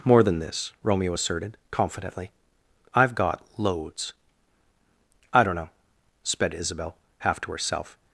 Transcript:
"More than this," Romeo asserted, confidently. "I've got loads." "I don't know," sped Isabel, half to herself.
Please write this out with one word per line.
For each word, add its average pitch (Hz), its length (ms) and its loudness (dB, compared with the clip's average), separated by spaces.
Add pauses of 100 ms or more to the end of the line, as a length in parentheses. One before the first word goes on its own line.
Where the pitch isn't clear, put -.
"More 120 200 8
than 90 160 2
this," - 340 -8 (100)
Romeo 95 300 0
asserted, 87 460 -6 (140)
confidently. 95 600 -6 (640)
"I've 123 220 4
got - 280 0 (140)
loads." 90 560 -4 (1200)
"I 120 100 8
don't 92 120 0
know," 82 140 -8 (540)
sped - 300 -2
Isabel, 82 420 -8 (240)
half - 220 -2
to - 100 -10
herself. - 480 -8 (140)